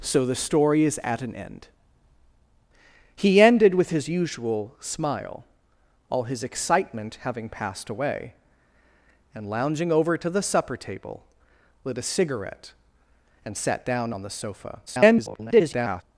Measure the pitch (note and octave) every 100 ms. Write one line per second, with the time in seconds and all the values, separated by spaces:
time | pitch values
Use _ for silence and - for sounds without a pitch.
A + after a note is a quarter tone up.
0 | - C#3+ B2+ B2 - D#3+ D3 D3+ D#3 -
1 | - A#2 B2+ G2 - - - _ _ _
2 | _ _ _ _ _ _ _ _ _ _
3 | _ - G3+ F#3+ A3+ A#3+ G#3 F3+ F3 D#3+
4 | C#3 F3 E3 - A#2 G#2+ G#2 _ - -
5 | D#3 A#2 G1+ - - _ _ _ _ _
6 | _ B2+ A#2 B2+ B2 - - F3 G3 A2+
7 | G#2+ - C3+ A#2 A2 - G#2 F#2+ - G#2+
8 | C#3 - - _ _ _ _ _ _ _
9 | _ _ _ A2+ G#2 A2 C#3 D3+ E3+ D#3
10 | E3 E3 F3 F#3+ F#3+ F#3 - B2+ - F#2+
11 | - - _ _ _ _ _ _ C3+ A#2+
12 | - - E3+ A#2+ F#2+ - - _ _ _
13 | _ _ _ _ A2+ G2+ - - - B2
14 | A#2 G#2 G2+ - A2 G2 - - - B2+
15 | G#3 A#3 G#2+ G#2+ A3+ A3+ D3+ B2 A#2 F2+
16 | _